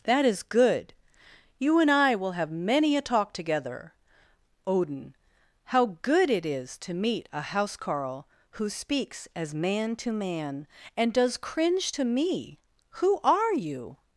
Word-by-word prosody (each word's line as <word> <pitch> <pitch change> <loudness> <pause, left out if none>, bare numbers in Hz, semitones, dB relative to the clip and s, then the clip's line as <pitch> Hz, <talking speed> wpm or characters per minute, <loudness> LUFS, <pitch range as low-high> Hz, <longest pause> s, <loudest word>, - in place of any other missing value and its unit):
That 260 +5 +4
is 215 -8 +2
good. 250 - +3 0.7
You 305 +5 +4
and 315 -3 +6
I 280 -3 +6
will 190 -2 -3
have 165 -3 -4
many 270 - +2
a - - +1
talk 220 -6 0
together. 155 -8 -5 0.7
Odin, 180 -7 -2 0.5
how 245 -9 +2
good 335 +8 +4
it 170 - +1
is 135 -4 -6
to 180 - -8
meet 215 +4 -2
a 150 0 -5
housecarl 145 -8 -4 0.3
who 215 -2 -4
speaks 260 +1 -4
as 160 -3 -6
man 205 +8 -1
to 235 0 -5
man 160 -9 -5 0.3
and 230 +1 +2
does 250 0 +3
cringe 345 +7 0
to 280 - -2
me! 265 +9 -2 0.4
Who 390 +2 +3
are 435 +4 +4
you?" 145 - -6
215 Hz, 150 wpm, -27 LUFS, 165-275 Hz, 0.7 s, and